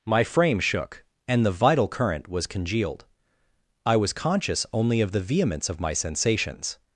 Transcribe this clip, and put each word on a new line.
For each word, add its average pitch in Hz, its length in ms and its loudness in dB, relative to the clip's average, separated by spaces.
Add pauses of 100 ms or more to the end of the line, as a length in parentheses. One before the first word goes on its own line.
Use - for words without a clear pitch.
My 113 180 4
frame 160 360 2
shook, - 440 -4 (240)
and 120 180 2
the 104 60 4
vital 120 360 4
current 92 400 -2
was 90 200 -4
congealed. 92 580 -4 (800)
I 113 120 4
was 104 160 0
conscious 165 600 -2
only 113 280 2
of 101 100 0
the 104 80 0
vehemence 98 500 -2
of 82 100 -8
my 80 140 -2
sensations. - 880 -2 (160)